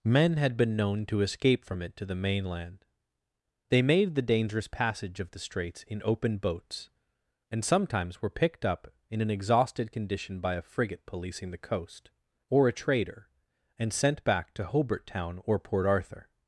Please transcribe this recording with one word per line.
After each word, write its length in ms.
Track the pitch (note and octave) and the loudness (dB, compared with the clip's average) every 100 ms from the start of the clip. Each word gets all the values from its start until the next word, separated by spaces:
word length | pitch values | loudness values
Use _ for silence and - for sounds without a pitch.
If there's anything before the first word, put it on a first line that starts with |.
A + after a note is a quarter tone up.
Men 340 | A2+ C3 E3+ D#3+ | 4 4 4 2
had 200 | C#3+ A#2 | 0 2
been 180 | A#2 | 2
known 300 | G#2+ G2+ G#2 | 2 0 0
to 160 | G#2+ G#2+ | -2 0
escape 420 | G2 - C3+ B2 | 0 2 4 4
from 200 | - F#2 | 0 -8
it 120 | E2+ - | -8 -8
to 100 | G2 | -6
the 80 | |
mainland. 720 | F#2 G2 G2 F#2 E2+ E2+ G2 _ _ _ _ _ _ _ _ _ | -2 0 -2 -2 -6 -8 -14 _ _ _ _ _ _ _ _ _
They 140 | B2+ | 4
made 320 | C3 F3 G3+ | 6 4 4
the 80 | C#3+ | 0
dangerous 440 | B2 A2+ A2 A2 - | 2 2 2 -2 -4
passage 520 | - A#2 G#2+ G2 F2+ | -2 -2 -2 -8 -8
of 100 | F#2 | -10
the 80 | G2+ | -10
Straits 460 | - F#2+ F2 - | -8 -6 -6 -8
in 180 | - G#2+ | -10 -4
open 360 | G#2+ A2+ A#2 G#2 | 0 0 0 0
boats, 500 | G2 E2+ _ - - _ _ _ _ _ _ | -2 -4 _ -14 -14 _ _ _ _ _ _
and 120 | A2+ | -4
sometimes 560 | G#2+ F#3 G3 G#2+ F2 - | 2 2 2 -2 -2 -6
were 120 | C3 | -6
picked 340 | - E3 - | 0 0 0
up 280 | G#2 F2 - _ _ | -2 -2 -8 _ _
in 100 | A2 | -2
an 80 | A2 | -2
exhausted 640 | G2+ G2 A#2+ B2+ - A#2 | -2 2 4 4 -2 -6
condition 480 | A#2+ G2+ G2 - F#2+ | -6 -4 -4 -6 -6
by 160 | F2+ | -4
a 60 | F2 | -4
frigate 440 | - - A2+ F2 | -4 -4 -2 -4
policing 460 | - F2+ F2+ - F#2 | -10 -8 -8 -8 -10
the 60 | F2 | -12
coast, 540 | - G2+ - - _ _ _ _ _ | -4 -4 -4 -18 _ _ _ _ _
or 200 | C3+ B2+ | 4 4
a 40 | |
trader, 560 | - - C3 F2+ - _ _ _ _ _ - | 2 0 0 0 -8 _ _ _ _ _ -4
and 160 | A2+ | -4
sent 300 | - C#3 D3 | 2 0 2
back 300 | - F#2 - | 0 0 -2
to 140 | - E2+ | -8 -2
Hobart 380 | C#3 C3 G2+ | 0 0 -2
Town 360 | - F#2+ F2 F2 | -4 -6 -6 -6
or 160 | - G#2 | -2 -2
Port 260 | - G2 | 0 0
Arthur. 440 | F#2+ G2 - - - _ | 2 2 0 -16 -20 _